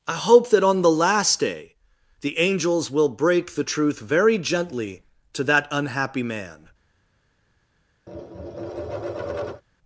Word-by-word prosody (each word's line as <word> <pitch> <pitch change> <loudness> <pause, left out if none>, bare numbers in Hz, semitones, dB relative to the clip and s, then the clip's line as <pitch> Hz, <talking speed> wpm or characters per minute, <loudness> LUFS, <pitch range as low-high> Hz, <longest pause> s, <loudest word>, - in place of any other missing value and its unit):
I - - -3
hope 240 +1 +5
that 215 -4 +4
on 190 -1 +3
the 170 - +5
last 170 +4 +3
day - - -6 0.5
the 145 +2 -5
angels 170 -4 0
will 150 +1 +2
break 170 +3 -1
the 145 - -2
truth 150 -2 -2
very 220 - +2
gently 130 - -5 0.3
to - - -4
that 145 0 +3
unhappy 135 -2 -4
man. 95 -10 -10
155 Hz, 115 wpm, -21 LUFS, 135-180 Hz, 0.5 s, hope